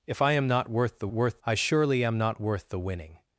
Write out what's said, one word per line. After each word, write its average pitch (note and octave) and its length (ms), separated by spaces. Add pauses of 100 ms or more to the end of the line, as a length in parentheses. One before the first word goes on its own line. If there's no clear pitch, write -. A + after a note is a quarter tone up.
If C#3+ 140
I C#3+ 120
am C#3+ 140
not B2 220
worth A#2 300
the G#2 120
worth, A2+ 340
I A2+ 80
surely C#3 500
am A2+ 140
not A2 220
worth G#2 300
the F#2 100
winning!" F2 400 (180)